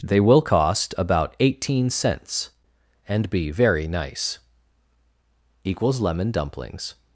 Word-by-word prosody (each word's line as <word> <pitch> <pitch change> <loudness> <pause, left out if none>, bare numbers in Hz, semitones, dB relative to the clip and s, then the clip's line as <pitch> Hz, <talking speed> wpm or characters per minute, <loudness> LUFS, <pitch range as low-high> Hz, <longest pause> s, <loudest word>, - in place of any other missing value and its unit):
They 100 - +3
will 120 +9 +8
cost - - +1
about - - 0
eighteen 130 0 +1
cents, 125 - -2 0.6
and 105 +1 -1
be 85 -6 -2
very 80 -4 +2
nice. 80 -4 -4 1.2
equals 115 +8 -1
Lemon 95 +1 -1
Dumplings. 70 - -7
100 Hz, 110 wpm, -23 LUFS, 80-125 Hz, 1.2 s, will